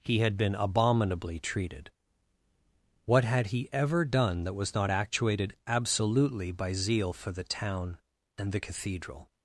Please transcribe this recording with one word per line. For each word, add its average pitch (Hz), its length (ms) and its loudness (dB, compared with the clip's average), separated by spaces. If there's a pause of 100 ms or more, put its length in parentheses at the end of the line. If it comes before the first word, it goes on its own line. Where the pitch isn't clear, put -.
He 113 180 0
had 110 160 2
been 101 200 0
abominably 101 840 2
treated. - 520 -6 (1120)
What 123 180 6
had 120 240 0
he 120 240 -4
ever 147 320 0
done 113 400 2
that 92 120 -4
was 98 180 -2
not 101 180 2
actuated 104 640 0 (120)
absolutely 117 880 2
by 92 220 -4
zeal 95 400 0
for - 180 -6
the 90 120 -6
town 90 540 -4 (400)
and 98 140 -4
the 101 80 0
Cathedral? 85 720 -8 (160)